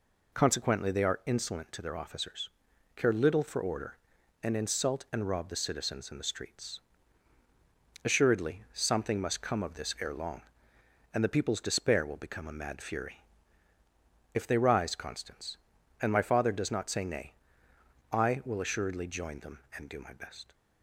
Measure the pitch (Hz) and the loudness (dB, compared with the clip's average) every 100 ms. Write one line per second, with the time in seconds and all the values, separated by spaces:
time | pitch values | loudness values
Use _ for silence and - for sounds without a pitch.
0 | _ _ _ - 139 123 - 104 98 95 | _ _ _ 4 4 4 2 2 2 2
1 | 98 - - 120 - 82 80 - 82 80 | 2 0 0 -2 0 -6 -6 -10 -8 -8
2 | 78 - - - - _ _ _ _ - | -8 -8 -8 -8 -12 _ _ _ _ 2
3 | 123 110 143 151 143 127 95 73 69 - | 2 6 4 4 0 -2 -2 -4 -8 -14
4 | _ _ _ _ 113 110 107 - 135 135 | _ _ _ _ -2 -2 0 0 0 0
5 | - 117 98 92 85 85 - 76 - 69 | -4 -4 0 -2 -4 -6 -4 -4 -6 -8
6 | - 69 - - 65 - - - _ _ | -12 -6 -6 -6 -14 -12 -14 -14 _ _
7 | _ _ _ _ _ _ _ _ _ - | _ _ _ _ _ _ _ _ _ -6
8 | 120 - 135 104 80 95 - - - 110 | 0 6 6 6 0 -6 -14 -4 2 2
9 | 110 101 90 - - 113 85 80 76 - | 2 0 0 -4 -2 -2 -2 -6 -8 -4
10 | 80 69 82 69 - _ _ _ _ _ | -6 -4 -6 -8 -14 _ _ _ _ _
11 | _ 113 110 151 131 107 101 - - 104 | _ 0 2 2 2 -2 0 0 4 2
12 | 76 73 - - 78 76 73 67 - 76 | 2 -8 -10 -10 -8 -8 -8 -8 -6 -6
13 | 67 - _ _ _ _ _ _ _ _ | -8 -14 _ _ _ _ _ _ _ _
14 | _ _ _ 113 - 120 123 110 82 - | _ _ _ -4 2 4 6 6 4 -6
15 | 69 60 - - - - _ _ _ _ | -8 -10 -14 -14 -14 -14 _ _ _ _
16 | 117 104 - 120 120 101 95 107 - 110 | 4 4 6 4 4 2 -2 -2 -2 -4
17 | 92 73 65 _ _ _ _ _ _ _ | -2 -6 -8 _ _ _ _ _ _ _
18 | _ 110 113 127 131 104 90 - 95 90 | _ 2 4 2 -2 -2 -2 0 0 -2
19 | 90 87 82 71 73 - _ - 71 73 | -6 -4 -6 -8 -12 -16 _ -14 -12 -12
20 | 67 65 - - - _ _ _ | -12 -14 -14 -14 -20 _ _ _